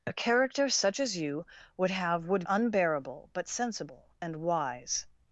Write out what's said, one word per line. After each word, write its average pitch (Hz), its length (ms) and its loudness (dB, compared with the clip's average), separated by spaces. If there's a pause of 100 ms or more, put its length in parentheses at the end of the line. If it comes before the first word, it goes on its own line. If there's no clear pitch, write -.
"A 190 60 -4
character 262 540 2
such 202 320 2
as 247 160 -2
you 151 300 -4 (320)
would 185 140 2
have 175 340 0
would 185 220 2
unbearable." 175 840 2
"But 180 160 -4
sensible 208 560 -6 (160)
and 165 160 -4
wise." 151 720 -2 (240)